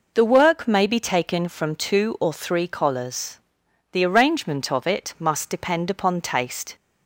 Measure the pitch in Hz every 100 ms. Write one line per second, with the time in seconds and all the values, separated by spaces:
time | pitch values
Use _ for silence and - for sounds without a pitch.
0 | _ - 226 262 311 320 - 208 202 233
1 | - 180 165 175 175 - 156 160 - 202
2 | 214 - 170 151 - 175 175 - 147 127
3 | 127 - - - _ _ _ _ _ 185
4 | 180 208 277 320 - 143 - 131 160 202
5 | - - 160 147 - 185 - 170 175 190
6 | 185 175 - 131 123 - - - _ _